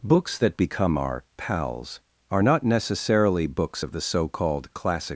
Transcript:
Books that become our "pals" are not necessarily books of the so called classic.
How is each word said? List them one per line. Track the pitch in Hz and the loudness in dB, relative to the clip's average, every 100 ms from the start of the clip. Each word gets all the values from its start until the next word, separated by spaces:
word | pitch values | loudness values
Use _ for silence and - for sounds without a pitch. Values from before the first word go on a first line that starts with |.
Books | 127 165 - - | 0 -2 -2 0
that | 113 - | 0 2
become | 90 - 92 76 | -2 2 0 2
our | 67 64 _ - | -2 -6 _ -14
"pals" | - 92 67 60 62 - _ _ _ | -4 -4 -4 -6 -12 -16 _ _ _
are | 98 | 2
not | 107 156 | 4 4
necessarily | 113 113 - 101 - 107 104 90 78 | 4 2 2 -4 2 4 4 4 0
books | 67 82 - | 0 -2 -4
of | 73 | -6
the | 80 | -6
so | - 90 80 | -2 0 -2
called | - 85 73 - | 0 -2 -2 -6
classic. | - 98 82 - | -6 -2 -2 -4